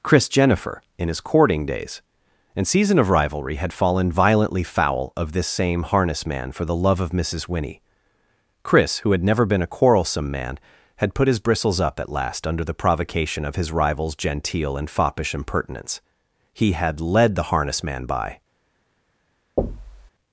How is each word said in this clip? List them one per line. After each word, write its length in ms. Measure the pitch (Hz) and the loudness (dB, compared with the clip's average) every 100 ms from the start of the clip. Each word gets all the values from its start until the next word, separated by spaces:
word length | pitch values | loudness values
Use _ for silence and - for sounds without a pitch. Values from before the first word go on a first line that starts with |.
Chris 240 | - 147 - | 6 4 4
Jennifer 540 | 139 135 95 - - _ - | 4 4 4 -2 -14 _ -4
in 100 | 85 | -4
his 120 | 82 | -4
courting 440 | - 156 143 76 | 0 4 4 2
days 360 | 71 58 - - _ _ _ _ _ | -2 -4 -8 -14 _ _ _ _ _
and 120 | - 95 | -4 0
season 300 | 190 202 185 | 2 4 4
of 120 | 98 | 4
rivalry 460 | 85 73 76 67 | 4 2 -4 -6
had 160 | 73 87 | -6 -6
fallen 400 | - 92 92 90 | 0 2 2 2
violently 540 | 85 95 110 107 92 | 4 4 4 2 -2
foul 500 | 85 - 73 65 65 | -2 0 0 -2 -6
of 180 | - 78 | -6 -4
this 140 | 87 87 | -2 -4
same 360 | - 90 87 | -2 -2 -2
harness 420 | 85 101 90 76 | 0 2 2 -2
man 260 | 82 67 64 | -6 -6 -8
for 140 | - | -6
the 100 | 82 | -4
love 240 | 85 92 92 | 0 2 2
of 140 | 90 | 0
Missus 340 | 90 85 82 - | -2 -2 -6 -6
Winnie. 360 | 85 71 - _ _ _ _ _ _ _ _ | -4 -4 -10 _ _ _ _ _ _ _ _
Chris, 360 | - 156 78 - | 4 4 4 -2
who 120 | 110 | 0
had 120 | 92 | 2
never 220 | 95 110 | 2 2
been 160 | 107 98 | 2 2
a 60 | 87 | -2
quarrelsome 640 | - 131 107 82 - 73 | 2 6 6 2 -4 -4
man, 260 | 69 62 69 _ _ _ - | -4 -6 -10 _ _ _ -4
had 160 | 104 | -2
put 140 | - 135 | 2 2
his 120 | 117 | 2
bristles 400 | - 107 113 90 | 0 2 2 0
up 200 | 78 - | 0 -2
at 100 | - | -6
last 380 | 71 64 - 80 | -4 -6 -6 -4
under 180 | 82 | -4
the 80 | 80 | -4
provocation 720 | 78 95 82 82 85 78 - | 0 0 0 -2 -2 -4 -4
of 100 | 73 | -4
his 160 | 76 80 | -4 -4
rival's 440 | 80 76 73 80 | 0 0 0 -4
genteel 600 | 78 82 73 - 87 73 69 | -4 -4 -4 -4 -4 -4 -4
and 120 | 73 | -4
foppish 460 | - 76 - 78 | -2 -2 -2 -6
impertinence. 680 | 71 71 85 - 64 - - _ _ _ _ _ | -6 -4 -4 -4 -12 -10 -14 _ _ _ _ _
He 180 | - 107 | -2 0
had 300 | 82 85 76 | 2 -2 -2
led 340 | 82 101 117 | 0 4 4
the 160 | 85 80 | 2 0
harness 320 | 82 71 - | -2 0 -4
man 220 | 76 65 | -6 -8
by 340 | 62 65 50 - _ _ _ _ _ _ _ _ _ _ _ - - - - - - _ _ | -6 -4 -6 -10 _ _ _ _ _ _ _ _ _ _ _ -6 -4 -10 -16 -20 -20 _ _